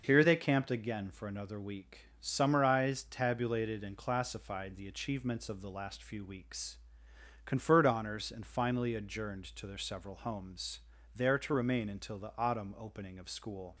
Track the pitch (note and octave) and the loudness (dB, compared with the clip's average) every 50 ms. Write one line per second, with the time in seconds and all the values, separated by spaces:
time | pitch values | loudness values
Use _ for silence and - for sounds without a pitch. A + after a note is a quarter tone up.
0 | - - C3+ D3 D#3 E3+ E3 E3 - D3+ C#3+ C3+ C3 - C3 A#2 G#2 A#2 A2+ G#2+ | 6 8 8 8 10 8 6 6 4 2 2 2 2 0 -4 -2 -2 -4 -4 -2
1 | G2 F#2+ - - G#2+ G2+ G2 G2+ G2+ G2 G#2+ G#2 G2+ G2+ G2+ G2 F#2+ - - - | -4 -6 -8 -8 -8 -6 -6 -6 -6 -6 -8 -8 -6 -6 -8 -8 -10 -14 -20 -20
2 | - - - - - - - - C#3 C#3 D3 C#3+ C#3 C3 C3 C3 C3 C3+ C3+ - | -20 -20 -20 -10 -8 -6 2 4 4 6 6 6 6 6 6 6 4 2 0 -4
3 | - - - - C3 B2 A#2+ A2+ A#2+ A2+ A#2 A2+ A2+ A2 A2 G#2 G#2 G2+ G2+ - | -8 -12 -2 0 2 2 2 2 0 0 2 0 0 -2 -2 -6 -6 -8 -10 -6
4 | - C3 B2 B2 B2 - - G#2+ - - G2+ F#2+ F#2+ F#2+ F#2+ F#2+ G2 G2 F2+ - | -2 0 0 0 0 -2 -6 -10 -8 -6 -6 -6 -6 -8 -10 -10 -12 -10 -8 -6
5 | - - C#3 C3+ A#2+ B2 A#2+ A2 - - G#2+ F#2+ G2 G2+ F#2 G2 G2 G2 - - | -4 -2 -2 -2 -2 -2 -4 -4 -6 -8 -8 -8 -8 -8 -8 -8 -8 -8 -10 -14
6 | - - A2 G#2 G2 F#2 G2 F#2+ - - - - - - - - - - - - | -12 -10 -10 -10 -8 -10 -12 -14 -14 -14 -12 -10 -10 -10 -12 -14 -20 -20 -20 -20
7 | - - - - - - - - - - C3+ B2+ - - D#3+ E3 D#3 C3 A#2 A2+ | -20 -20 -20 -20 -20 -20 -20 -18 -6 -4 -4 -2 4 6 8 8 8 6 4 4
8 | G#2+ G#2+ G#2+ G#2+ - - G#2+ A2+ G#2 - - B2+ A#2+ B2 B2 B2 A#2+ A#2+ A2+ G#2+ | -2 -4 -6 -6 -8 -8 -8 -10 -12 -4 0 0 2 2 2 2 0 0 -2 -2
9 | G#2 G2 - A2 G#2+ G#2 G2 F#2+ F2+ - - - - G2 G2 F#2+ - - G#2 F#2+ | -6 -6 -6 -6 -4 -4 -6 -8 -12 -12 -12 -12 -10 -10 -8 -8 -6 -6 -6 -8
10 | F2+ G2+ F#2+ - - A#2 A2 G2+ F#2 F#2 F#2 F2+ - - - - - - - - | -8 -10 -12 -6 -6 -6 -6 -6 -8 -10 -12 -10 -10 -10 -10 -12 -16 -20 -20 -20
11 | - - - A2 B2 C3 C3+ C#3 - - D3+ C3+ A#2 B2 B2+ A#2+ A2 G#2 G2+ G2 | -20 -18 -4 2 4 4 4 4 2 2 2 2 4 4 2 2 0 -2 -4 -8
12 | - - G#2+ G2 G2+ G#2+ - - A#2 A#2+ A#2+ A2+ G2+ G2 G#2 - A2 G#2+ - - | -8 -8 -8 -8 -8 -10 -2 0 2 2 2 0 -4 -8 -8 -10 -12 -10 -10 -10
13 | G2 F#2+ F#2 F#2+ F2 - - - - A2+ G2+ F#2+ F#2 F2+ D#2+ - | -10 -10 -12 -12 -12 -10 -12 -10 -8 -8 -8 -8 -10 -12 -14 -16